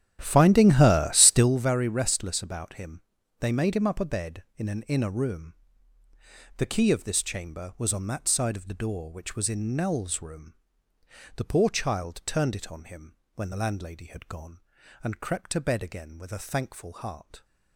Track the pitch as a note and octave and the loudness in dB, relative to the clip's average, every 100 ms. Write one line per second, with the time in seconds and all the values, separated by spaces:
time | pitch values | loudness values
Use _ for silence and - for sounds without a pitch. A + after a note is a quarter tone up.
0 | _ - - - E3+ G3+ G#3+ C3 C#3 E2+ | _ -12 2 6 8 10 8 10 8 8
1 | D2+ - - - A#2+ C3 B2+ B2 B2 A2+ | 4 6 8 8 4 4 0 0 0 0
2 | B2+ - F#2+ - E2+ F2 D#2+ - F2 E2 | -2 -2 -4 -6 -6 -10 -10 -12 -14 -14
3 | _ _ _ _ A#2+ A#2+ F3+ G#3 G#3 - | _ _ _ _ -2 0 0 0 -2 -2
4 | F3+ G#2 E2 E2+ _ - G#2+ G#2 - C#3+ | -4 -4 -6 -12 _ -8 -6 -6 -2 0
5 | G#2+ G2+ C3+ E2+ D#2+ - _ _ _ _ | 0 -2 -4 -4 -12 -20 _ _ _ _
6 | _ - - - - - C3 - A3+ C3+ | _ -20 -20 -20 -20 -6 -4 2 2 2
7 | G#2 - - G2 E2+ D#2+ F2+ - A#2 G2 | -2 -4 -4 -8 -10 -12 -12 -6 -4 -2
8 | G2 C#3 - - A#2+ G2+ F#2 F#2+ A2 G2 | -4 -4 -2 0 -2 -4 -10 -6 -4 -6
9 | D#2+ F2 - - G#2 G#2 G#2+ C3 F#3 D3 | -8 -12 -10 -6 -4 -4 -4 -2 -2 -2
10 | F2+ - D#2+ D#2 D2+ _ _ _ _ _ | -4 -8 -8 -16 -20 _ _ _ _ _
11 | _ - - - - D#3 A3 - C#3+ G2+ | _ -20 -18 -10 0 2 2 0 -2 -4
12 | F2 - - D#3 C#3+ G#2 - D#2+ E2 E2+ | -6 -10 -4 -2 0 -2 -10 -14 -14 -16
13 | D#2 _ _ - F#2+ F#2 A2 G2+ E2+ E2 | -18 _ _ -10 -8 -4 -4 -4 -10 -14
14 | E2+ E2 - E2 D#2+ E2+ _ _ - - | -16 -18 -12 -14 -14 -20 _ _ -20 -8
15 | A#2+ G#2+ - F3 - E3+ C#3+ A2+ F#2 F#2 | -8 -6 -6 -8 -4 -4 -2 -4 -6 -12
16 | D#2 D#2+ F2 G2+ - C3+ C3 - F2 - | -14 -16 -12 -12 -6 -6 -6 -12 -16 -12
17 | A2 D#2 - - _ _ _ | -12 -12 -18 -20 _ _ _